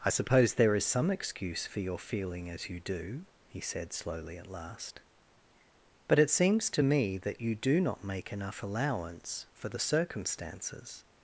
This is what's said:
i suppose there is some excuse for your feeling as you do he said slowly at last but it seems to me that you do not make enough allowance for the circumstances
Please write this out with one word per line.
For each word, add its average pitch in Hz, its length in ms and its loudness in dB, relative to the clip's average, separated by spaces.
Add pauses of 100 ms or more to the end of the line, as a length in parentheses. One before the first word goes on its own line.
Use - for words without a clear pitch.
i 101 60 4
suppose 123 480 6
there 107 200 6
is 101 100 2
some 139 260 2
excuse - 560 -4
for - 140 -4
your 90 180 -2
feeling 90 500 -4
as 85 200 -8
you 87 100 -6
do 95 460 -6 (220)
he - 120 -10
said 87 320 -6
slowly 82 460 -6
at 87 100 -12
last 92 540 -10 (1040)
but 147 120 6
it 151 120 6
seems 202 400 4
to - 140 2
me 135 380 4
that 101 220 -6
you 113 140 0
do 135 240 4
not 147 240 0
make 95 300 -4
enough 98 300 -6
allowance 101 920 -4
for - 160 -8
the - 100 -6
circumstances - 1300 -4 (180)